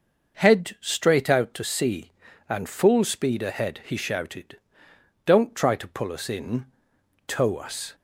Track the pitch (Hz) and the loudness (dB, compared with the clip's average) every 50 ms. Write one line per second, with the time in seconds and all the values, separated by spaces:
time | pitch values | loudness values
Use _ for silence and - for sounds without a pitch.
0 | _ _ _ _ _ _ _ - - 202 220 190 175 - - _ - - - - | _ _ _ _ _ _ _ 4 6 6 6 6 2 -10 -14 _ -8 -6 -6 2
1 | - 165 160 139 131 - 139 131 117 - _ - 113 - - - 139 123 101 82 | 2 4 4 4 4 2 2 2 2 -2 _ -8 -6 -6 -4 -2 -2 -2 -2 -4
2 | 76 _ _ _ _ - - _ _ _ 113 101 95 - - - - 202 240 233 | -10 _ _ _ _ -20 -20 _ _ _ -8 -6 -6 -10 -4 4 4 4 6 4
3 | 208 - - _ - 135 120 104 107 98 - - 117 95 80 - - - 127 104 | 2 0 -2 _ -2 -2 -2 -2 -4 -8 -4 -4 -6 -6 -6 -10 -10 -8 -8 -6
4 | - - 104 92 85 - - 92 87 _ - _ _ _ _ _ - _ - _ | -4 -4 -4 -6 -6 -8 -12 -18 -18 _ -20 _ _ _ _ _ -20 _ -20 _
5 | _ _ _ _ _ - 175 214 233 233 - - - 131 113 - - 90 _ - | _ _ _ _ _ 4 6 6 4 0 -2 0 2 2 2 0 -6 -14 _ -8
6 | 113 92 82 80 - - 110 92 85 90 110 131 131 _ _ _ _ _ _ _ | -6 -6 -6 -8 -8 -8 -8 -8 -6 -4 -6 -6 -6 _ _ _ _ _ _ _
7 | _ _ _ _ _ - - - 131 110 90 73 - - - - - - - _ | _ _ _ _ _ -8 -2 0 0 0 0 -4 -10 -12 -12 -12 -12 -14 -16 _